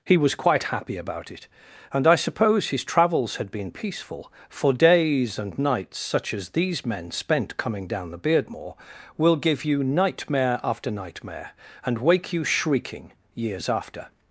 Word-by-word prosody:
He 185 - +6
was 145 -4 +2
quite - - +3
happy - - -5
about - - -8
it, - - -15 0.5
and 135 +3 +2
I 170 - +10
suppose 215 +3 +2
his 135 -3 -2
travels 170 -9 +2
had 100 - -6
been 100 -4 -7
peaceful, - - -9 0.2
for 140 -2 +1
days 145 - +4
and 100 +3 -7
nights 130 - -1
such - - -2
as 95 -4 -7
these 170 -3 -1
men 95 -8 -5
spent - - -2
coming 100 -4 -4
down 90 -2 -6
the 85 - -11
Beardmore 160 - -1 0.4
will 165 +1 +5
give 155 0 0
you 145 -2 +1
nightmare 135 -4 0
after - - -3
nightmare, 95 -5 -10 0.3
and 120 -2 -1
wake 175 +8 +3
you 170 -3 -2
shrieking 140 -5 -1 0.2
years 110 -6 -5
after. - - -4
135 Hz, 165 wpm, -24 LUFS, 105-165 Hz, 0.5 s, I